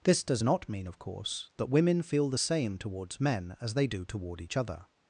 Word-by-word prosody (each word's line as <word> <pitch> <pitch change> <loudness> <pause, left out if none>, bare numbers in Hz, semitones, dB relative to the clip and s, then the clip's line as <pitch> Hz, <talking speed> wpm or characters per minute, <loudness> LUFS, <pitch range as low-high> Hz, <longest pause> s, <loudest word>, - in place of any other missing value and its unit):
This 180 -1 +6
does 125 -6 +1
not 180 +11 +2
mean, 95 -3 -6
of 85 - -12
course, - - -6
that - - -3
women 170 +5 +5
feel 145 -3 +2
the 130 - -1
same 120 -6 +1
towards 95 -2 -8
men 105 -11 0
as 115 -3 -3
they 140 +2 +3
do 100 -7 -5
toward 90 -3 -8
each 85 +9 -5
other. 130 -3 -3
120 Hz, 225 wpm, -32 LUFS, 95-145 Hz, -, This